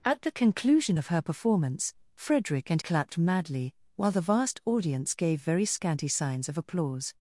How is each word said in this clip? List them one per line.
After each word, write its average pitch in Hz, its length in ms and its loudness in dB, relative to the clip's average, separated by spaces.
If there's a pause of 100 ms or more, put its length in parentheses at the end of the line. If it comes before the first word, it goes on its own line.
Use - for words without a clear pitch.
At 269 200 0
the 320 80 -2
conclusion 240 640 4
of 156 120 0
her 170 140 2
performance, 160 680 0 (240)
Frederick 180 560 -2
and 160 100 2
clapped 156 400 -2
madly, 160 560 0 (220)
while 202 160 0
the 185 100 0
vast 226 420 0
audience 165 500 -2
gave 160 280 0
very 175 240 0
scanty 156 420 -2
signs 135 400 -2
of 147 80 -8
applause. 151 580 -4 (260)